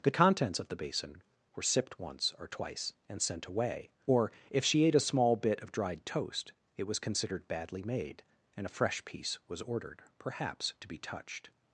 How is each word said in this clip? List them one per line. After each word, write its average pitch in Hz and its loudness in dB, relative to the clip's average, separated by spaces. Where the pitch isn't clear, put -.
The 139 6
contents 160 4
of - -8
the - -6
basin 76 -8
were - -8
sipped - 0
once 73 -4
or 80 -10
twice - -6
and 101 -6
sent 82 -2
away; 110 -4
or, 120 6
if 135 2
she 151 6
ate 160 6
a 147 10
small 120 4
bit 107 2
of - -12
dried 90 -2
toast, - -6
it 101 -4
was 104 -4
considered 101 -4
badly 82 -6
made, 101 -4
and 98 -6
a 92 -4
fresh - -2
piece - -8
was 85 -6
ordered, 92 -6
perhaps - -4
to - -14
be 85 -8
touched." - -10